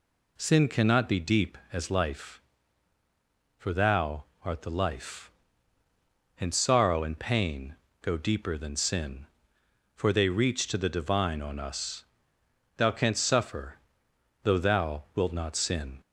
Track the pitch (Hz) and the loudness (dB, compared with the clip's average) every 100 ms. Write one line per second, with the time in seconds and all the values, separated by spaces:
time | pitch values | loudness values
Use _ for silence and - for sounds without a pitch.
0 | _ _ _ _ - 156 147 - 110 123 | _ _ _ _ 2 4 4 4 4 4
1 | 113 98 82 110 87 - _ 90 - 95 | 4 -2 4 2 2 -6 _ -8 -2 0
2 | 80 71 - - _ _ _ _ _ _ | 0 -4 -14 -20 _ _ _ _ _ _
3 | _ _ _ _ _ _ - 87 107 101 | _ _ _ _ _ _ -4 2 4 4
4 | 78 76 - _ 92 85 87 85 92 69 | 0 -6 -12 _ -6 -6 -4 -2 -2 -4
5 | - - - _ _ _ _ _ _ _ | -14 -16 -20 _ _ _ _ _ _ _
6 | _ _ _ _ 90 - - 127 101 80 | _ _ _ _ -4 0 4 4 4 2
7 | 80 78 - 117 90 69 67 - _ _ | -2 -6 -2 0 0 -4 -12 -16 _ _
8 | - 82 107 104 - 78 73 71 - 95 | -4 -2 -2 -2 -4 -6 -6 -4 -2 -2
9 | 69 69 71 _ _ _ _ _ _ _ | -4 -10 -18 _ _ _ _ _ _ _
10 | 110 101 98 92 127 123 - 98 90 85 | 2 4 2 2 0 0 -4 -2 -2 -2
11 | 80 98 90 78 73 71 69 - - - | 0 0 0 -2 -6 -8 -8 -8 -10 -12
12 | _ _ _ _ _ _ _ - 113 - | _ _ _ _ _ _ _ 0 0 2
13 | 117 104 - 127 - 78 69 - _ _ | 0 0 2 2 0 -10 -12 -18 _ _
14 | _ _ _ _ 110 92 95 104 80 73 | _ _ _ _ 0 2 2 2 0 -6
15 | - - 90 85 80 - - 82 69 65 | -6 -2 -2 -2 -6 -6 -4 -4 -6 -14
16 | _ | _